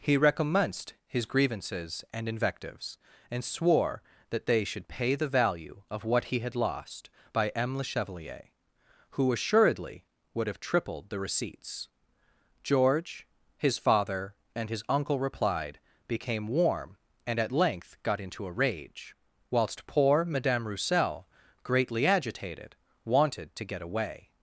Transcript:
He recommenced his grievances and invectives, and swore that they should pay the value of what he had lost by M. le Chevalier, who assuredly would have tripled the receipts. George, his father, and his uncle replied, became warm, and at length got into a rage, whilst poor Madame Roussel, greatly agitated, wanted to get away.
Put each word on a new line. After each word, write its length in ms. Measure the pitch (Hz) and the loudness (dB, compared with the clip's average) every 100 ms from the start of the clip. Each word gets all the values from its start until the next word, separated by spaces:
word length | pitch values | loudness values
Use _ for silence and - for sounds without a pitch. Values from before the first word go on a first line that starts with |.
He 160 | - 143 | 4 6
recommenced 760 | 147 - 147 185 143 - - - _ | 4 4 0 2 0 -4 -14 -18 _
his 200 | 127 113 | -4 0
grievances 760 | 135 135 107 - 92 82 - - | 2 2 0 -6 -8 -6 -10 -10
and 160 | 113 113 | -6 -4
invectives, 720 | 113 107 - 80 - - - _ - _ | 0 0 -2 -12 -12 -16 -16 _ -20 _
and 140 | 123 | -8
swore 560 | - - 165 147 82 - _ _ _ | -6 0 4 4 2 -4 _ _ _
that 160 | 113 - | -6 0
they 160 | 117 | 0
should 240 | 101 104 - | 0 -8 -10
pay 260 | - 120 | -4 -2
the 140 | 139 147 | 0 0
value 560 | 131 113 87 85 101 _ | 2 2 0 -10 -16 _
of 120 | 107 | -6
what 220 | 110 120 | 0 0
he 140 | - 123 | 2 -4
had 160 | 120 | -2
lost 560 | 120 110 73 - - - _ _ | -2 -2 -2 -10 -16 -18 _ _
by 160 | 113 107 | 0 0
M. 280 | - 123 135 | -2 -4 -4
le 60 | |
Chevalier, 640 | 127 123 104 90 76 64 - _ _ _ _ _ _ | -4 -4 -4 -6 -10 -12 -16 _ _ _ _ _ _
who 220 | - 131 | 0 2
assuredly 720 | 117 - 214 202 110 82 - _ _ _ | 2 4 6 6 4 -6 -12 _ _ _
would 140 | 117 104 | -4 -4
have 140 | - | -4
tripled 500 | - 175 - 78 95 | 0 0 0 -8 -6
the 80 | 101 | -6
receipts. 680 | 95 - 101 - - - - _ _ _ _ _ _ _ | -4 -4 -6 -8 -14 -14 -14 _ _ _ _ _ _ _
George, 640 | - 139 131 151 175 - - _ _ _ | 2 6 6 4 -2 -16 -18 _ _ _
his 200 | 143 - | 0 2
father, 580 | 127 110 101 95 98 _ _ | 4 4 4 -4 -6 _ _
and 140 | 113 110 | -8 -4
his 160 | 110 - | -6 -2
uncle 300 | 139 143 139 | -2 0 0
replied, 640 | 135 - 104 87 76 - _ _ - | -2 0 0 0 -4 -10 _ _ -6
became 400 | 117 - 110 107 | -6 -2 -4 -2
warm, 500 | 143 170 87 69 98 _ _ - | 2 2 0 -6 -16 _ _ -4
and 140 | 117 | -2
at 120 | 110 | 0
length 440 | 135 175 92 - - | 2 0 0 -12 -6
got 160 | - 101 | -2 -2
into 260 | 95 - 95 | -4 -8 -6
a 60 | |
rage, 640 | 90 135 87 69 - - - _ _ _ | 0 0 0 -10 -16 -18 -20 _ _ _
whilst 360 | 123 110 - - | 0 0 -4 -2
poor 380 | 151 139 147 | 2 4 4
Madame 440 | 170 139 131 120 110 | 2 0 0 0 -2
Roussel, 580 | 101 - 180 110 78 - _ _ _ | -4 0 2 0 -2 -12 _ _ _
greatly 420 | - 127 127 113 147 | 0 2 2 2 4
agitated, 680 | 196 - - 95 80 - _ _ _ | 4 0 -6 -8 -8 -12 _ _ _
wanted 480 | - 127 151 - 78 - | 2 4 4 0 -12 -10
to 80 | |
get 180 | 98 92 | -8 -6
away. 480 | 87 107 101 73 _ _ | -4 -4 -4 -6 _ _